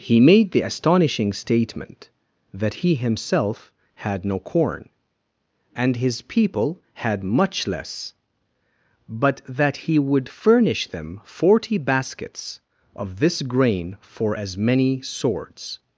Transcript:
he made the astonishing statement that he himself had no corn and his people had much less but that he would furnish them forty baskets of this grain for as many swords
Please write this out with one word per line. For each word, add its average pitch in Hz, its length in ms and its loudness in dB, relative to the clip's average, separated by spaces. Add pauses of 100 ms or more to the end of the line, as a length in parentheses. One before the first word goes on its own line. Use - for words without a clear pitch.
he 117 180 4
made 185 300 8
the 117 140 0
astonishing 135 680 0
statement - 760 -4 (420)
that 104 300 -4
he 175 140 2
himself 117 760 -2 (260)
had 98 280 -4
no 98 140 -2
corn 110 500 -2 (880)
and 123 220 0
his 123 260 -2
people 175 580 0 (120)
had 104 300 -4
much 135 440 0
less - 480 -8 (920)
but 131 400 -2
that 139 380 -2
he 156 140 2
would 139 280 0
furnish 220 600 2
them 85 360 -10
forty 214 540 2
baskets - 840 -4 (340)
of 95 240 -8
this 156 240 0
grain 117 580 0
for 107 360 -4
as 98 200 -8
many 131 460 2
swords - 760 -6 (160)